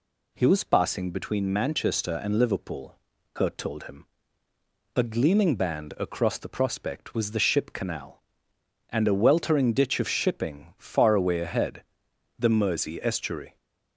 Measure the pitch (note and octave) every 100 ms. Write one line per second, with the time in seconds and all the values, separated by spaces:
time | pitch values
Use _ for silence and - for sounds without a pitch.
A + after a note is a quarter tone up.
0 | _ _ _ - B2 G3 - G2 F2+ -
1 | F#2 F2+ - G#2 G2 G2 B2+ D#3+ G#2 -
2 | - E2 G#2 G#2+ A#2+ G2+ - C#2+ C2 _
3 | _ _ _ - F2+ - D#2+ D2+ - C#2+
4 | - _ _ _ _ _ _ _ _ -
5 | A#2+ A2+ C#3+ G#3 G3 G#2+ F2+ D#2 D2+ -
6 | G2+ - A2+ - - - C3 - - C#2
7 | - A2+ G#2 G#2+ - C#3+ - - F#2+ D#2
8 | C#2 - _ _ _ _ _ _ _ A#2
9 | G#2+ G2 A#2+ E3 - D3 B2 A2+ C#3 -
10 | A2+ - F#3 - E2 D2 D2+ - - -
11 | A2+ G#2+ F2+ E2+ E2+ A#2+ D#2+ - _ _
12 | _ _ _ - A#2 A2 G2+ E2+ D#2 E2
13 | A#2 - - D#2+ C#2 _ _ _ _